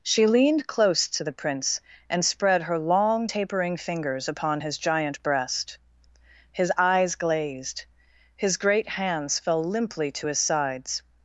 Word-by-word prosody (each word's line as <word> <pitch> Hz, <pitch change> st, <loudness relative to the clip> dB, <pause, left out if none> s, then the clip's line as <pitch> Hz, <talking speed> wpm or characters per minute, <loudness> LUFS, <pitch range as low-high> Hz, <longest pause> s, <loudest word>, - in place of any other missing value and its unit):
She 220 Hz, -, +4 dB
leaned 275 Hz, +7 st, +5 dB
close 200 Hz, -, +3 dB
to -, -, -2 dB
the 155 Hz, -4 st, -8 dB
prince 140 Hz, -3 st, -1 dB, 0.3 s
and 175 Hz, 0 st, +1 dB
spread 185 Hz, -2 st, +3 dB
her 170 Hz, 0 st, -2 dB
long 210 Hz, +8 st, +2 dB
tapering 195 Hz, -4 st, -2 dB
fingers 155 Hz, -6 st, -4 dB
upon 150 Hz, 0 st, -2 dB
his 150 Hz, -2 st, -5 dB
giant 160 Hz, -3 st, -1 dB
breast. 135 Hz, -3 st, -1 dB, 0.7 s
His 185 Hz, +1 st, 0 dB
eyes 185 Hz, -1 st, +4 dB
glazed, 150 Hz, -5 st, -3 dB, 0.5 s
his 195 Hz, -4 st, 0 dB
great 205 Hz, +2 st, +2 dB
hands 165 Hz, -7 st, -1 dB
fell 165 Hz, -2 st, 0 dB
limply 175 Hz, -7 st, -3 dB
to 150 Hz, -, -6 dB
his 145 Hz, -2 st, 0 dB
sides. 140 Hz, -5 st, 0 dB
170 Hz, 145 wpm, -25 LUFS, 150-195 Hz, 0.7 s, leaned